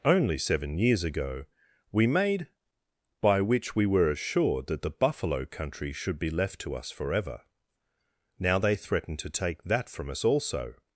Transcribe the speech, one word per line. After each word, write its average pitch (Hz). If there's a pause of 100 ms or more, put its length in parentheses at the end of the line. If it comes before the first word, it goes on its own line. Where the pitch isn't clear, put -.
Only 143
seven 76
years 110
ago 69 (460)
we 110
made 185 (720)
by 101
which 113
we 104
were 95
assured 76
that 78
the 85
buffalo 78
country 73
should 82
be 80
left 90
to 73
us 64
forever. 73 (1000)
Now 92
they 104
threaten 82
to 78
take 87
that 117
from 71
us 69
also. 76 (220)